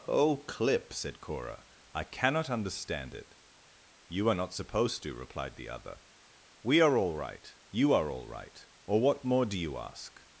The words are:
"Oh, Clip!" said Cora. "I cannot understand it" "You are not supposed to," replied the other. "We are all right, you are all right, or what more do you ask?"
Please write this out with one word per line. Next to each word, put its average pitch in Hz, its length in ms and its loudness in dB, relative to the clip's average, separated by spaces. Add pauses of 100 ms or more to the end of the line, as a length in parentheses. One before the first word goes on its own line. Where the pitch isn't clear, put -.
"Oh, 139 300 4
Clip!" - 560 -2
said - 280 -8
Cora. 62 420 -8 (300)
"I 78 100 -4
cannot 143 460 -2
understand 90 640 -4
it" - 220 -16 (720)
"You 98 220 0
are 107 60 4
not 90 180 -2
supposed 110 500 -2
to," 71 100 -6
replied 65 420 -8
the 58 140 -12
other. 50 300 -12 (640)
"We 143 180 6
are 147 160 6
all 92 180 2
right, 62 400 -8 (140)
you 135 240 4
are 82 160 4
all 64 180 -6
right, 55 380 -14 (200)
or 104 160 4
what 139 220 2
more 127 220 2
do 101 120 -4
you 78 200 -2
ask?" - 460 -12 (160)